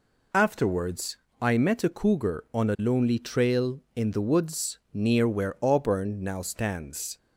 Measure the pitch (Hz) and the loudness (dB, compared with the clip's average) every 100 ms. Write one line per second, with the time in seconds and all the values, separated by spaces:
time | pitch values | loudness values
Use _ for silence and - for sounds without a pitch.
0 | _ _ _ 190 214 - 107 90 87 90 | _ _ _ 2 2 2 0 0 -2 -6
1 | - - _ _ 120 117 151 226 165 - | -10 -12 _ _ 2 4 2 2 -2 0
2 | 208 190 107 80 - 113 110 104 113 127 | 0 2 0 -4 -6 0 0 2 2 2
3 | 120 117 - 127 123 123 127 135 _ 123 | 2 0 -2 0 2 2 0 -6 _ -2
4 | 110 101 104 160 160 160 - - _ 104 | 0 0 2 2 0 -6 -8 -8 _ -2
5 | 110 117 117 101 98 - 131 139 120 98 | 2 4 2 0 -4 -2 2 2 2 0
6 | 101 104 95 95 90 - 107 90 73 73 | -2 -4 -6 -6 -8 -4 -4 -4 -8 -10
7 | - - _ | -10 -12 _